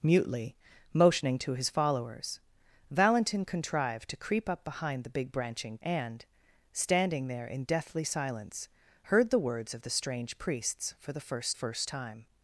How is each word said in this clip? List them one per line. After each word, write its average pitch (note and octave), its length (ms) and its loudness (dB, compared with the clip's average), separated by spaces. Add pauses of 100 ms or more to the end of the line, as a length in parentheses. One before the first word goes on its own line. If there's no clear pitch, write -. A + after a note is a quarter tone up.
Mutely D3+ 520 4 (380)
motioning D#3 440 6
to C3 160 -4
his B2+ 160 -2
followers, A#2+ 720 -2 (500)
Valentin G#3 560 4
contrived C#3 640 -2
to - 80 -10
creep - 320 -2
up F3 160 -6
behind C#3 380 -6
the B2 60 -10
big C3 220 -4
branching A#2 500 -6
and, A#2+ 440 -4 (480)
standing F3 540 2
there B2 200 -4
in C3 160 -6
deathly D#3+ 400 -2
silence, B2+ 640 -4 (360)
heard A3+ 260 4
the B3+ 80 4
words A#2 360 -2
of A2+ 80 -10
the A#2+ 80 -8
strange B2 480 -4
priests - 600 -4
for - 140 -10
the D3 80 -6
first - 360 -4
first - 380 -4
time. A2+ 360 -10 (200)